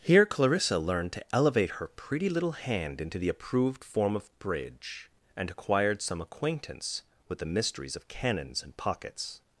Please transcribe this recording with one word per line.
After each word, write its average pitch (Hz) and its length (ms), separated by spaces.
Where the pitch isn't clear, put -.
Here 190 220
Clarissa 131 540
learned 87 320
to - 200
elevate 120 460
her - 80
pretty 156 420
little 170 260
hand 80 460
into 80 200
the 87 100
approved 127 540
form 104 320
of - 240
bridge, 67 720
and 95 140
acquired 101 500
some 87 180
acquaintance - 840
with - 80
the - 80
mysteries 80 500
of - 120
cannons 80 560
and - 120
pockets. - 680